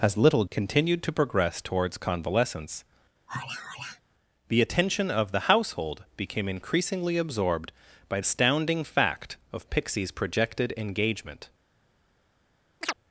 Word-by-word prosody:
As 105 -2 +3
little 115 -2 +6
Continued 150 +11 +2
to - - -2
progress 120 - +1
towards 90 -1 -2
convalescence, 90 -1 -2 1.6
the 115 - +3
attention 185 - +2
of 105 -3 0
the 100 - 0
household 80 - +2
became 105 -3 -4
increasingly 170 - -1
absorbed 100 - -1 0.4
by 100 - -1
astounding 155 +10 +3
fact - - 0 0.2
of - - -10
Pixie's 95 -3 -1
projected 115 +6 -1
engagement. 105 0 -3
110 Hz, 100 wpm, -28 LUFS, 95-155 Hz, 1.6 s, little